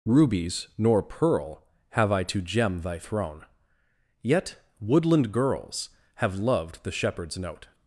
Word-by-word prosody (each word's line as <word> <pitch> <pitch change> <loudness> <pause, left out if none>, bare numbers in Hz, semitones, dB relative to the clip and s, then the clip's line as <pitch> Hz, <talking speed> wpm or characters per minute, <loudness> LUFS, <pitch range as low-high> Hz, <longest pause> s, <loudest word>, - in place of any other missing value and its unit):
Rubies 110 - +4
nor 115 +1 +5
pearl - - -1 0.2
Have 110 -3 +3
I 95 -2 +2
to 95 +3 -2
gem 95 -1 0
thy 85 -1 -6
throne; 85 -4 -6 0.8
Yet - - +1 0.2
woodland 150 -1 +4
girls 125 +4 -1 0.3
Have 95 - -1
loved 100 -8 -1
the - - -6
shepherd's 85 -1 -3
note. 90 -2 -10
100 Hz, 130 wpm, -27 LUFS, 90-115 Hz, 0.8 s, nor